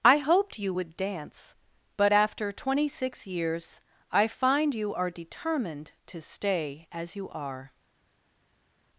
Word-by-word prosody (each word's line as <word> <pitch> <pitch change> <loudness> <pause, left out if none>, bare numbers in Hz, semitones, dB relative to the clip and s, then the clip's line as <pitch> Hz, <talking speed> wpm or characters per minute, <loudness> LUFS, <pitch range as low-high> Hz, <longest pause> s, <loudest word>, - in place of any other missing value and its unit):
I 245 +5 +11
hoped 340 - +3
you 195 -2 -1
would 180 -2 -4
dance 190 -5 -6 0.4
but 205 0 +7
after 210 0 +4
twenty 270 +8 +1
six 255 -7 -5
years, 165 -2 -3 0.3
I 210 - +6
find 275 +5 +3
you 210 -2 -2
are 180 0 0
determined 170 - -4
to 170 -3 -9
stay 160 -4 -2
as 170 0 -6
you 195 -2 -6
are. 135 -2 -8
200 Hz, 135 wpm, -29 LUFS, 165-255 Hz, 0.4 s, I